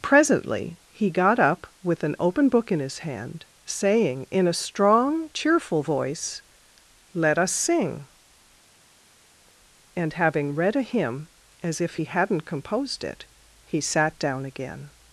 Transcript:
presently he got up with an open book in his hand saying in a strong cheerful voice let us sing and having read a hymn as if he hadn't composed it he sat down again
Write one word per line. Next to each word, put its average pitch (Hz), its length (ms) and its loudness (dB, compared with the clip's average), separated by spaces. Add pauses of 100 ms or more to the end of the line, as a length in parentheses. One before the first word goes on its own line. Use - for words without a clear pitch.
presently 233 760 2 (100)
he 202 200 0
got 180 300 2
up 156 280 2 (160)
with 175 200 -2
an 151 160 -2
open 247 300 2
book 233 220 2
in 170 80 0
his 135 200 -6
hand 135 460 -10 (200)
saying 196 640 0
in 185 160 2
a 170 60 2
strong 254 800 2
cheerful 302 500 0
voice 139 600 -4 (720)
let 156 240 2
us 180 140 2
sing 202 540 -2 (1900)
and 165 200 -2
having 151 400 0
read 180 200 0
a 269 80 0
hymn 151 460 -4 (340)
as 165 180 -4
if 165 160 -4
he 160 100 -4
hadn't 180 380 0
composed 214 600 -6
it - 240 -12 (380)
he 156 160 -2
sat 156 380 0
down 135 260 -4
again 139 460 -12 (220)